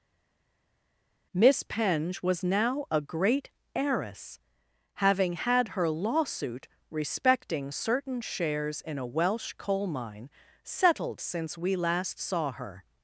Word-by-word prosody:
Miss 245 +9 +7
Penge 180 -5 -1
was 180 -1 0
now 230 +10 +1
a 155 - +3
great 195 - 0 0.2
heiress, 275 -1 -2 0.6
having 195 -2 +3
had 245 +4 +2
her 180 -5 0
lawsuit 170 - -1 0.2
respecting 155 - +1
certain 250 - -1
shares 150 -8 -2
in 155 -3 -6
a 130 - -4
Welsh 175 - 0
coal 200 0 -1
mine 125 - -7 0.3
settled 360 -4 +2
since 165 -2 -4
we 185 +3 0
last 175 +1 -1
saw 160 -7 -1
her. 100 -7 -11
180 Hz, 115 wpm, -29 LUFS, 155-225 Hz, 0.6 s, Miss